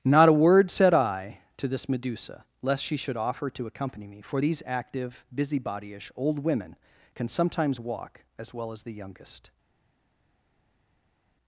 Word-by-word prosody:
Not 155 Hz, +5 st, +9 dB
a -, -, +9 dB
word 180 Hz, +5 st, +7 dB
said 185 Hz, -3 st, +6 dB
I 95 Hz, -5 st, 0 dB, 0.2 s
to 135 Hz, -, -3 dB
this 130 Hz, 0 st, -5 dB
Medusa, 125 Hz, -3 st, -5 dB, 0.2 s
lest 135 Hz, +1 st, 0 dB
she 150 Hz, -, -2 dB
should 130 Hz, -3 st, -4 dB
offer 135 Hz, +5 st, -3 dB
to 125 Hz, -1 st, -8 dB
accompany 110 Hz, -3 st, -8 dB
me, 100 Hz, +1 st, -18 dB
for 135 Hz, +6 st, -4 dB
these 150 Hz, +3 st, +1 dB
active 125 Hz, 0 st, -6 dB
busybodyish 105 Hz, -8 st, -5 dB
old 145 Hz, +3 st, -1 dB
women 145 Hz, -, -2 dB, 0.4 s
can 120 Hz, -, -4 dB
sometimes 155 Hz, -4 st, 0 dB
walk 120 Hz, 0 st, -9 dB
as 115 Hz, +2 st, -12 dB
well 115 Hz, -1 st, -7 dB
as 110 Hz, -1 st, -11 dB
the 115 Hz, -, -11 dB
youngest. 95 Hz, -3 st, -15 dB
130 Hz, 150 wpm, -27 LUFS, 115-145 Hz, 0.4 s, Not